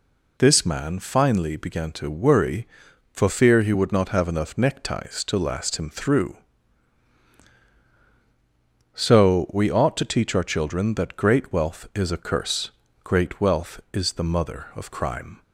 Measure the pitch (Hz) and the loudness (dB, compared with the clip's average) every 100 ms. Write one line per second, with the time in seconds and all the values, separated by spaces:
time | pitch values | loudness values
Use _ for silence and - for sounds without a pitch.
0 | _ _ _ _ 131 156 92 69 76 92 | _ _ _ _ 4 4 0 -4 -6 -8
1 | - 131 139 101 80 78 90 85 80 - | -2 0 2 2 0 -6 -6 -6 -6 -6
2 | 73 76 127 127 69 87 - - - _ | -8 0 4 4 4 -2 -8 -20 -20 _
3 | _ - 98 - 123 117 107 98 95 101 | _ -2 0 6 6 6 4 0 0 0
4 | 95 101 87 82 76 - 131 - - - | 0 0 0 -2 -4 0 -2 -2 -10 -10
5 | - - - 101 76 65 - - 78 - | -10 -10 -4 -2 -2 -4 -8 -8 -8 -6
6 | - 139 87 - _ _ _ _ _ _ | 0 0 0 -8 _ _ _ _ _ _
7 | _ _ _ _ _ _ _ _ _ _ | _ _ _ _ _ _ _ _ _ _
8 | _ _ _ _ _ _ _ _ _ - | _ _ _ _ _ _ _ _ _ -8
9 | - 113 98 92 - 101 104 104 147 - | 4 6 8 4 0 0 0 2 0 -2
10 | - 127 110 95 85 85 76 87 107 104 | -2 -2 0 -2 -2 -4 -2 -2 -2 -2
11 | 85 - 104 131 - 90 80 - - 101 | -6 0 2 2 0 -2 -2 -6 -10 -4
12 | 90 85 - 73 - - - _ _ _ | -4 -4 -4 -4 -2 -6 -6 _ _ _
13 | - 92 90 - 98 82 87 - _ 101 | 0 0 0 0 0 0 -2 -18 _ -6
14 | 92 - 85 85 80 - - - - - | -4 -4 -2 -2 -2 -8 -14 -16 -14 -6
15 | 67 60 - 60 _ | -6 -6 -14 -20 _